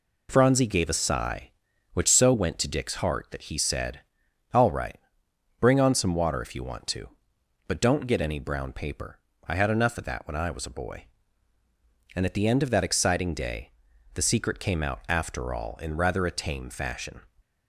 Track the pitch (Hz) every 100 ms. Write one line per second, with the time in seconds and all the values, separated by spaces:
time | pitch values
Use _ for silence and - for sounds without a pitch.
0 | _ _ - 135 131 127 117 92 82 69
1 | - 67 60 55 - _ _ _ _ -
2 | - - 127 123 85 - 73 76 - -
3 | 95 64 - - - 76 - 65 62 62
4 | _ _ _ _ _ 120 117 69 58 -
5 | _ _ _ _ _ _ 117 135 131 127
6 | 95 85 82 67 58 - 64 58 - -
7 | - _ _ _ _ _ - 85 117 147
8 | 123 104 78 73 69 69 67 - 76 69
9 | - - _ _ - 85 104 110 117 -
10 | - 60 - 73 85 - - - 57 50
11 | - _ _ _ _ _ _ _ _ _
12 | _ 90 92 101 107 127 143 104 87 -
13 | 95 87 87 76 62 57 - _ _ _
14 | - - - 117 - - - 85 73 64
15 | - 85 - - 62 60 57 - 80 78
16 | 90 92 87 - 80 69 64 - 65 62
17 | - - - _ _ _